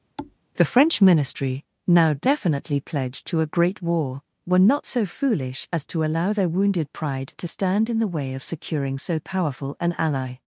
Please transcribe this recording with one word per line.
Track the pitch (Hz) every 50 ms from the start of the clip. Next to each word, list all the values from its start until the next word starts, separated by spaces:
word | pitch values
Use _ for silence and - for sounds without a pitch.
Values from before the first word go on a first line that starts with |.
| _ _ _ - - - _ _ _ _ _
The | - 165
French | - - 247 294 330 - -
ministry, | 202 190 175 156 139 - - - 139 131 127 139 _ _ _ _ _
now | - 170 175 165 156 147
definitely | 139 - 254 294 - - 175 151 143 - - 147 143
pledged | _ - - 143 131 127 127 - -
to | - - 160
a | 160
great | 151 - 175 170 180 196 -
war, | 180 165 170 165 147 131 131 139 _ _ _ _ _
were | - 180 185
not | 185 208 277 285 -
so | - - 247 214
foolish | 170 - - 277 269 226 151 131 127 131 - - _
as | - 160 - -
to | - 165
allow | 156 156 156 165 170 196
their | 214 208 190 170
wounded | 165 185 202 202 185 180 151 - -
pride | - 160 147 135 131 135 - - -
to | -
stand | 170 - - 196 185 185 208 220
in | 226 226 220
the | 226 190 170
way | 151 139 131 131
of | 135 -
securing | - 170 - - - 160 147 139 135 135
so | 135 - - 165 156
powerful | _ - - 190 175 147 131 - 135 135 - _
an | 170 170 - -
ally. | 165 156 143 135 131 127 123 - _ _ _